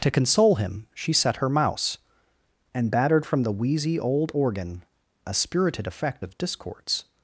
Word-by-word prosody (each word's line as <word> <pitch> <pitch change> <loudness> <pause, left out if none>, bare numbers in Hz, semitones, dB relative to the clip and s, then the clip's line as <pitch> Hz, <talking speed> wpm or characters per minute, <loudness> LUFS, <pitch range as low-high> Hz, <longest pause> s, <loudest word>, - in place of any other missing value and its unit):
To 140 - +2
console 150 - +5
him 105 - -6
she 160 - -3
set - - +4
her 135 -1 0
mouse, 150 +2 +1 0.8
and 120 -3 -1
battered 150 +7 +3
from 140 -5 0
the 110 - -1
wheezy 150 +10 -1
old 145 +6 0
organ 100 -11 -3 0.4
a - - -7
spirited 180 -1 0
effect 140 -10 -5
of 95 0 -11
discords. - - -4
135 Hz, 160 wpm, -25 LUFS, 110-155 Hz, 0.8 s, console